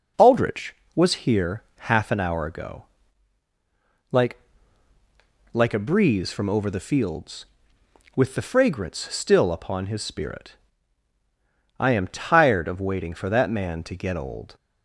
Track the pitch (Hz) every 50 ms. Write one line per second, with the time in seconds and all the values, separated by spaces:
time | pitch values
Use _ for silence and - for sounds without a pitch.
0 | _ _ _ - 202 247 269 175 98 - - - - - - _ _ _ _ -
1 | 170 180 - - - 139 113 98 90 85 98 113 _ _ _ _ - - 117 110
2 | 107 - - 101 92 87 85 82 76 - - - 69 - - - - _ _ _
3 | _ _ _ _ _ _ _ _ _ _ _ _ _ _ _ _ _ _ _ _
4 | _ _ - 127 123 117 - _ _ _ _ _ _ _ _ _ _ _ _ _
5 | _ _ _ _ _ _ _ _ _ _ - 117 117 113 - 104 101 120 170 220
6 | 208 151 110 95 85 - - - 104 98 98 110 101 104 92 95 - - 147 139
7 | 113 87 78 - - - - - - _ _ _ _ _ _ _ _ _ _ _
8 | _ _ _ 131 131 - - 127 - - - 254 269 240 151 110 92 76 - -
9 | - - - - - - 202 185 117 90 82 - - - 101 92 95 95 110 104
10 | - - - - 78 60 - - _ - - _ _ _ _ _ _ _ _ _
11 | _ _ _ _ _ _ _ _ _ _ _ _ _ _ _ _ 113 131 123 101
12 | 92 - - - - - 170 165 160 135 107 87 78 85 90 92 98 95 95 92
13 | 85 82 82 - - 98 104 120 123 87 110 104 95 87 82 82 82 - 98 87
14 | - 95 92 82 69 65 58 55 53 - - _ _ _ _ _